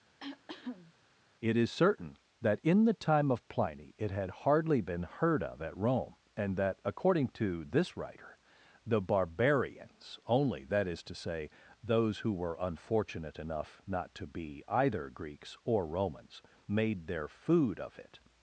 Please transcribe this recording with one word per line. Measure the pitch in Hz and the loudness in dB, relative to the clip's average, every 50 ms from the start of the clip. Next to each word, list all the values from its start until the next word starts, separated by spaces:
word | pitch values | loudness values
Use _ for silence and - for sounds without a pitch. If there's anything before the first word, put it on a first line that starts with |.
| _ _ _ _ - 285 - _ _ - 370 - - 254 226 185 170 165 _ _ _ _ _ _ _ _ _ _ | _ _ _ _ -12 -12 -12 _ _ -16 -14 -10 -10 -10 -10 -10 -16 -20 _ _ _ _ _ _ _ _ _ _
It | - 113 110 | -2 2 4
is | 117 117 110 | 4 2 2
certain | - - 165 196 - - 90 73 69 _ _ _ _ _ | 4 4 4 4 4 0 -8 -12 -12 _ _ _ _ _
that | - 110 104 - | 2 2 2 4
in | - 151 175 208 226 | 4 4 6 6 6
the | 233 | 6
time | 196 _ - - 156 151 147 143 | 4 _ 2 2 4 4 4 2
of | 123 113 _ _ | 0 0 _ _
Pliny | - - 107 82 76 71 76 - - - | -2 0 0 0 -2 -8 -16 -18 -6 -4
it | 110 104 | -4 -2
had | 95 101 98 87 | -2 -2 -4 -4
hardly | - - - 143 147 160 160 160 151 120 | -6 -2 2 4 4 4 4 4 2 2
been | 90 87 87 87 85 | 2 0 -2 -4 -4
heard | - - - 160 170 160 131 | -6 -2 0 2 2 2 2
of | 76 65 62 67 | 0 -4 -4 -6
at | 80 78 82 | -8 -8 -4
Rome] | 87 101 123 131 110 73 - - _ _ _ _ | 0 0 2 2 2 -2 -4 -10 _ _ _ _
and | - 104 98 95 | -4 -2 -2 0
that, | 92 98 95 92 _ - | 2 0 0 0 _ -6
according | 107 - - - 185 190 165 135 113 | -6 -6 0 2 2 4 4 0 -2
to | _ - 117 98 87 82 78 | _ -2 -2 0 0 -2 -6
this | 73 73 147 180 - - | 0 0 0 0 0 -4
writer, | - 76 - - - - - - _ _ _ _ _ - - - - _ | -8 -8 -8 -10 -16 -20 -20 -20 _ _ _ _ _ -20 -20 -20 -14 _
the | 107 113 107 | 0 0 0
barbarians | 95 90 110 95 92 82 82 92 117 139 147 131 95 73 - - - - _ _ - - - - _ | 2 2 2 2 2 0 0 0 2 2 4 2 0 -2 -6 -14 -20 -20 _ _ -18 -18 -18 -14 _
only | - - 139 143 131 90 67 67 | 2 2 4 4 2 -2 -4 -2
that | 69 98 104 101 90 | 0 2 2 2 0
is | 82 - - | -4 -6 -8
to | - 87 | -12 -14
say, | - - 87 85 80 76 71 - - - - - _ | -10 -6 -6 -4 -4 -6 -8 -12 -20 -20 -20 -20 _
those | - 107 117 113 113 110 101 - | -2 2 2 4 4 2 0 0
who | - 113 | -2 -2
were | 101 85 87 85 82 - | -2 0 -2 -4 -2 -2
unfortunate | 90 92 82 - - - 113 110 95 - - 82 80 76 - - | -4 -4 -4 -6 -4 0 0 0 0 0 -6 -8 -8 -8 -8 -10
enough | 76 80 80 78 76 - - - _ | -8 -6 -4 -4 -6 -8 -12 -18 _
not | 98 95 90 82 - _ | -4 -4 -4 -4 -6 _
to | - 92 | -12 -12
be | 73 - 90 82 76 71 71 - | -10 -8 -8 -8 -8 -10 -12 -6
either | - 101 120 139 139 101 85 71 65 | -2 0 2 2 2 0 -4 -6 -8
Greeks | 62 - 85 76 73 - - - - - _ | -10 -10 -10 -10 -10 -12 -16 -18 -18 -10 _
or | 131 117 104 87 | 0 0 0 0
Romans | 78 80 90 101 90 69 64 - - - - - - _ _ _ | 0 0 0 0 0 -2 -8 -16 -20 -20 -20 -20 -20 _ _ _
made | - 104 107 110 110 110 90 82 | -2 0 0 0 0 -2 -4 -6
their | 90 90 80 76 73 | -6 -4 -4 -4 -6
food | - - - - 165 175 143 110 82 - | -10 -10 0 2 4 4 4 2 0 -4
of | 67 60 - - | -8 -10 -10 -16
it. | - - - - _ - _ _ | -20 -20 -20 -20 _ -20 _ _